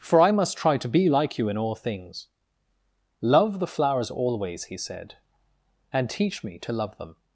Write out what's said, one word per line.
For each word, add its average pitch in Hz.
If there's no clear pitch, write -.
For -
I 180
must 202
try 147
to 123
be 165
like 143
you 113
in 104
all 110
things." 95
"Love 190
the 175
flowers 139
always," 101
he 92
said. -
"And 131
teach -
me 90
to -
love 110
them." 82